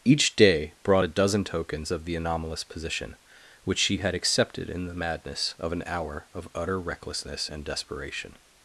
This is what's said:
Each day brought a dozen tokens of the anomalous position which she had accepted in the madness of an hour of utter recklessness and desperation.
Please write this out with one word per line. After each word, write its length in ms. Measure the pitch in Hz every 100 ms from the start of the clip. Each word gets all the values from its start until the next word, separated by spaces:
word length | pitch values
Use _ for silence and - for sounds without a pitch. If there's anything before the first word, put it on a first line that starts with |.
Each 320 | - 147 -
day 380 | - 104 80 78 -
brought 240 | - 95
a 60 | 90
dozen 340 | 90 98 101
tokens 480 | 92 82 80 76 78
of 140 | 85
the 100 | 82
anomalous 480 | 82 82 82 80 80
position 540 | - 85 80 - 52 - - - - -
which 140 | - 92
she 180 | - 98
had 180 | 95
accepted 560 | 87 - - 113 - -
in 160 | 85 90
the 80 |
madness 640 | 87 85 80 67 69 - -
of 140 | 85
an 100 | 87 -
hour 420 | 87 80 73 -
of 160 | - 87
utter 260 | 87 85 95
recklessness 720 | 85 73 - - - 71 -
and 160 | 76
desperation. 720 | 73 71 - 69 69 - 50 - _ _